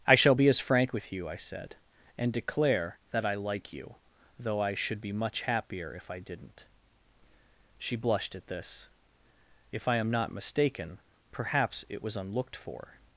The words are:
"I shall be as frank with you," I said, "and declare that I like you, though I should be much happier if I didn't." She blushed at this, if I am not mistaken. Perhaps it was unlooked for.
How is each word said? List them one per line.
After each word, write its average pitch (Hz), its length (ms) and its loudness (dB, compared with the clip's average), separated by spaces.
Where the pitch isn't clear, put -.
"I 135 80 12
shall 135 200 8
be 139 140 8
as 131 120 6
frank 127 340 2
with - 180 -6
you," 90 160 -4
I 78 80 -6
said, - 400 -10
"and 120 140 0
declare 117 680 0
that 110 140 0
I 101 80 0
like 101 380 -4
you, - 240 -12
though 107 220 -2
I 101 140 2
should 107 280 -4
be 101 100 -4
much 107 300 -2
happier 95 520 -4
if - 160 -14
I 92 100 -8
didn't." - 440 -14
She - 180 -4
blushed 113 400 0
at 92 120 -12
this, - 400 -6
if 117 160 -4
I 120 80 4
am 110 140 0
not 117 220 0
mistaken. 98 680 -2
Perhaps - 560 -2
it 104 140 -8
was 104 160 -6
unlooked 101 400 -4
for. - 440 -14